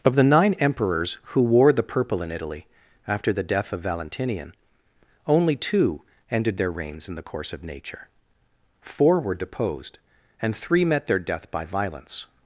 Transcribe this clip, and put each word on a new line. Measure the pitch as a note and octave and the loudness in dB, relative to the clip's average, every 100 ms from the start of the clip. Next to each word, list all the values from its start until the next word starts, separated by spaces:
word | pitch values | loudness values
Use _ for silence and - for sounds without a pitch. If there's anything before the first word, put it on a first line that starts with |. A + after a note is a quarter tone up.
Of | C3 | 4
the | C3 | 6
nine | C3+ D3+ G3+ | 6 6 4
Emperors | F#3+ C#3 - G2+ E2+ F2 - | 2 0 2 0 0 -2 -8
who | - C3+ | -2 0
wore | A#2+ A#2+ C#3 | 4 6 6
the | B2+ | 4
purple | A2 C3 B2 F#2+ | -2 -4 -2 -4
in | E2+ | -4
Italy | E2 D#2 D#2 _ _ _ _ - | -6 -8 -10 _ _ _ _ -6
after | G2+ - | -2 0
the | G2+ | 0
death | - G2 - | 0 -2 -2
of | F#2 | -6
Valentinian, | F#2 E2+ D#2+ - B2+ G2 D2 _ _ _ _ _ _ _ - | -4 -4 -6 -6 -6 -6 -10 _ _ _ _ _ _ _ 0
only | D#3 E3+ | 2 2
two | C#3+ - G3+ A#2+ D2 _ _ _ | 0 0 2 2 0 _ _ _
ended | A#2 A2+ G2 | -2 -2 0
their | F#2 | -4
reigns | E2 D2+ D2+ - | -4 -10 -10 -10
in | |
the | E2 | -10
course | - D#2 D#2 | -8 -8 -8
of | D#2 | -10
nature, | E2 C#2 - - - _ _ _ _ _ _ _ | -10 -12 -14 -16 -18 _ _ _ _ _ _ _
four | - - D3 F3+ | -18 2 4 4
were | G#2+ | 0
deposed, | F2+ F#2 - G#2+ C#2+ - - _ _ _ _ | -6 -6 -4 -4 -4 -12 -20 _ _ _ _
and | A2 | -4
three | G#2+ - F3 | -4 0 2
met | E3+ D3 | 2 0
their | - F#2+ | 0 -2
death | F2 E2 - | -2 -6 -6
by | D#2+ | -8
violence. | D#2+ G2 G2+ D2 - - - _ | -4 -4 -4 -6 -10 -10 -10 _